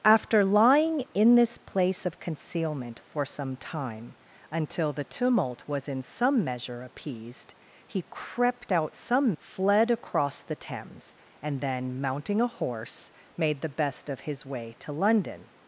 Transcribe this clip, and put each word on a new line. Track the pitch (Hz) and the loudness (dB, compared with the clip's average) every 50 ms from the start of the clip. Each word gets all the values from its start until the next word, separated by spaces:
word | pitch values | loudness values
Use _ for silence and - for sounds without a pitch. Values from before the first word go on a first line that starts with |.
| - | 8
After | 208 220 220 - - 226 214 196 | 6 6 6 4 2 4 4 4
lying | 190 202 208 220 247 277 302 311 320 320 302 240 - - | 4 4 6 6 6 6 6 4 2 0 -2 -4 -2 0
in | 196 214 233 240 | 4 6 8 8
this | 240 240 - - - | 8 6 4 0 -16
place | _ - - 196 185 185 185 - - | _ -4 0 2 2 2 0 -2 -4
of | 180 - _ | -6 -6 _
concealment | - 175 156 - - - - 170 160 156 151 139 123 120 117 - - | -8 -8 -8 -8 -10 -6 -4 -2 -2 -2 -2 -4 -6 -8 -10 -14 -16
for | - - 156 143 | -6 -4 -4 -2
some | - - - 139 135 131 | -2 -4 -6 -6 -6 -6
time, | - - - - 156 135 120 110 110 117 - - _ _ - - - - - | -6 -8 -8 -6 -4 -4 -4 -6 -8 -12 -14 -16 _ _ -20 -20 -20 -14 -6
until | 151 165 156 147 - - 160 151 135 | -2 -2 -2 -2 -2 -2 -2 0 -2
the | 151 139 | -4 -6
tumult | - - - 247 254 254 208 143 127 123 - - | -8 -4 -2 0 2 2 2 0 0 -4 -8 -6
was | - 147 143 - | -4 -4 -4 -4
in | - 135 131 | -4 -6 -6
some | 127 - - - 240 269 294 247 170 | -6 -8 -4 0 0 2 2 2 0
measure | 131 123 123 - - 123 120 | 0 -4 -6 -6 -8 -10 -10
appeased, | 127 123 _ - - 151 123 113 110 117 127 - - - - _ - - - - - | -10 -14 _ -10 -8 -8 -8 -8 -10 -12 -14 -14 -20 -20 -20 _ -20 -20 -20 -20 -20
he | - - 196 - _ | -4 -4 -4 -4 _
crept | - - - - - - 240 247 - - - - | -12 -12 -12 -8 -2 0 0 0 0 -2 -4 0
out | 190 170 156 156 | 0 0 0 -2
some, | - - - - 233 269 285 240 165 - | -6 -14 -2 0 2 2 4 2 0 -2
fled | - - - - 190 196 202 208 226 214 | -6 -16 -6 0 2 4 6 4 4 4
across | 233 220 - - - 165 143 143 - - | 2 -2 -2 -2 0 0 0 0 -2 -8
the | - - 156 | -8 -8 -8
Thames, | - - - 135 110 113 95 95 87 - - - - - - - - | -8 -6 -8 -8 -8 -8 -12 -16 -18 -20 -20 -20 -20 -20 -20 -18 -8
and | - 151 143 131 | -4 -4 -4 -2
then, | 143 135 131 127 127 127 127 131 | -2 -2 -2 -2 -2 -4 -4 -2
mounting | 139 135 131 147 143 - 202 214 | -2 -2 -2 -4 -2 -2 0 2
a | 240 | 0
horse, | 240 - - 170 131 120 113 113 - - - - - _ - - - _ | 0 0 -4 -4 -4 -2 -4 -6 -8 -10 -10 -14 -16 _ -20 -20 -14 _
made | - 165 151 151 139 | 0 0 0 0 -2
the | 160 151 | -4 -6
best | 143 - 151 143 135 - - 151 | -2 0 -2 -2 -2 -6 -8 -8
of | 139 - | -8 -6
his | - 151 143 135 - | -6 -8 -8 -6 -6
way | 135 139 123 117 113 113 _ | -8 -6 -6 -6 -8 -12 _
to | - - | -10 -8
London. | 143 147 185 214 226 214 160 127 98 87 90 - _ _ _ | -4 0 2 4 4 2 2 0 -8 -12 -16 -20 _ _ _